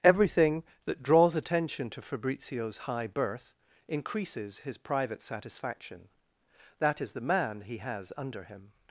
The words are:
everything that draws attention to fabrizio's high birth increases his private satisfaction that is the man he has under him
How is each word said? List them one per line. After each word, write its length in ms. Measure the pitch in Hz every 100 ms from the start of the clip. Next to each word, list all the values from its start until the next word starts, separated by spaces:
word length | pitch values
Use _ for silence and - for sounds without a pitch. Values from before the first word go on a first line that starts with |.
everything 600 | 180 185 202 - 156 156 - _
that 180 | - 156
draws 320 | 127 165 170
attention 560 | 156 - 170 160 - 120
to 100 | -
fabrizio's 880 | - 127 131 139 - 123 113 104 -
high 160 | 117
birth 480 | 113 143 113 117 - _ _ _ -
increases 720 | 151 - 214 196 120 104 98
his 200 | 143 120
private 420 | - 139 127 107
satisfaction 880 | - 110 - - 127 104 - 90 90 _ _ _ _ _ - _
that 220 | 151 147
is 120 | 135
the 80 | 123
man 400 | 123 185 123 104
he 160 | 98 113
has 340 | 110 107 92 -
under 260 | 135 107
him 280 | 90 101 98 _ _